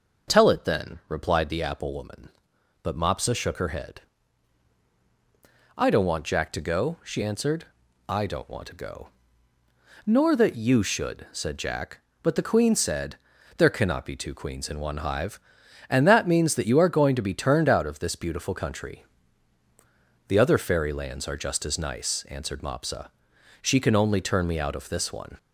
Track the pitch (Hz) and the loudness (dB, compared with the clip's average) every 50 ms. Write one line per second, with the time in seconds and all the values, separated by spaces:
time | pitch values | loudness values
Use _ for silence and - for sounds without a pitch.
0 | _ _ _ _ _ - - 208 226 175 92 - _ - 80 - - - - 82 | _ _ _ _ _ 4 6 6 8 8 4 2 _ -2 -2 -2 -4 -10 -14 -16
1 | _ _ 80 78 - - 87 82 80 73 85 82 78 73 73 _ - 71 69 71 | _ _ -8 -6 0 2 2 2 2 0 -2 -4 -4 -4 -6 _ -8 -8 -8 -10
2 | 69 - - - - - _ _ _ _ _ _ _ _ _ _ _ 87 71 71 | -12 -14 -18 -20 -20 -20 _ _ _ _ _ _ _ _ _ _ _ -6 -4 0
3 | 82 85 101 - - 120 120 - - 92 82 - 92 82 80 73 - - - - | 0 0 0 0 0 -2 -2 -2 -2 -4 -4 -4 -4 -4 -4 -8 -10 -10 -16 -20
4 | _ _ _ _ _ _ _ _ _ _ _ _ _ _ _ _ _ _ _ _ | _ _ _ _ _ _ _ _ _ _ _ _ _ _ _ _ _ _ _ _
5 | _ _ _ _ _ _ _ _ _ _ _ _ _ _ _ - 254 262 175 113 | _ _ _ _ _ _ _ _ _ _ _ _ _ _ _ 0 2 4 4 4
6 | 95 90 80 80 76 - 92 82 78 - - - 76 87 82 90 113 156 170 _ | 4 2 0 -2 -2 0 0 0 0 -2 -6 -6 -4 -2 0 0 0 -2 -4 _
7 | _ - - 117 110 107 107 - - 143 156 170 - _ _ _ _ _ _ _ | _ -8 -6 -4 -2 -2 -4 -2 -2 -4 -4 -4 -6 _ _ _ _ _ _ _
8 | _ - 92 104 107 90 - 69 - - 64 - - - 85 - - 50 50 - | _ -6 -4 -4 -2 -4 -6 -8 -10 -10 -12 -12 -12 -14 -14 -12 -12 -12 -12 -14
9 | - - _ _ _ _ _ _ _ _ _ _ _ _ _ _ _ _ - - | -18 -20 _ _ _ _ _ _ _ _ _ _ _ _ _ _ _ _ -20 -6
10 | _ 214 220 262 302 330 311 233 226 - - 120 107 120 131 117 98 - - - | _ 4 4 6 6 4 6 4 4 2 2 0 2 4 4 4 4 2 -2 -4
11 | 73 62 - - - - - - - 78 76 - - 65 62 62 78 _ - _ | -4 -6 -8 -12 -16 -14 -12 -8 -6 -6 -6 -6 -6 -6 -6 -6 -8 _ -14 _
12 | _ _ _ _ - 165 - - 175 - - 226 240 226 220 - - - 78 71 | _ _ _ _ -2 -2 -2 0 -2 2 4 4 4 4 4 2 0 -2 -2 -4
13 | 69 71 - _ _ _ _ _ _ - - - 175 151 - - 110 87 71 64 | -4 -8 -10 _ _ _ _ _ _ -20 2 4 4 4 4 2 0 0 0 -4
14 | - - 69 - - 76 69 - - 76 65 67 67 - 76 76 73 76 73 73 | -6 -8 -10 -8 -8 -10 -10 -8 -10 -10 -8 -8 -8 -8 -8 -6 -6 -6 -6 -4
15 | 73 73 69 71 82 104 - - _ _ _ _ _ - - - - _ 131 131 | -4 -4 -4 -4 -6 -6 -8 -14 _ _ _ _ _ -20 -20 -20 -6 _ 2 4
16 | 139 180 220 226 - 180 165 170 165 151 - - 104 107 120 151 180 175 - 156 | 6 6 6 6 4 2 2 4 2 2 0 0 2 4 4 4 4 4 4 2
17 | 147 139 135 120 101 98 90 - - 131 139 165 160 143 113 87 73 76 73 - | 2 2 2 0 -2 -2 -4 -2 2 2 2 4 4 4 4 2 2 -2 -6 -6
18 | 87 85 - - - 82 78 85 - - 92 - - 73 69 - - 62 - - | -6 -6 -6 -4 -6 -6 -6 -4 -6 -6 -6 -4 -6 -8 -8 -10 -12 -14 -14 -16
19 | _ _ _ _ _ _ _ _ _ _ _ _ _ _ _ _ _ _ _ _ | _ _ _ _ _ _ _ _ _ _ _ _ _ _ _ _ _ _ _ _
20 | _ _ _ _ _ - 98 101 123 151 156 110 - - 90 82 76 76 73 71 | _ _ _ _ _ 2 4 4 6 6 4 0 2 0 0 0 0 -2 -4 -6
21 | 71 65 64 69 - - 71 73 - 71 - - - 76 - - 80 71 62 - | -6 -8 -8 -10 -8 -8 -8 -6 -6 -6 -6 -4 -4 -4 -4 -4 -4 -6 -6 -6
22 | - - - - - - - 69 - - 73 69 - 71 64 62 - - - - | -6 -6 -6 -6 -8 -10 -12 -10 -8 -8 -10 -8 -8 -8 -8 -8 -10 -10 -10 -10
23 | - - _ _ _ _ _ _ _ - - _ - - - 127 - - 110 104 | -12 -18 _ _ _ _ _ _ _ -20 -20 _ -2 0 0 2 4 4 4 6
24 | 107 107 104 95 - - - 95 87 85 82 78 73 71 - - - - 85 85 | 4 4 2 0 0 0 0 0 2 0 -2 -2 -2 -4 -4 -8 -8 -6 -4 -4
25 | - - - 53 50 50 - - _ _ | -4 -6 -6 -12 -12 -14 -18 -20 _ _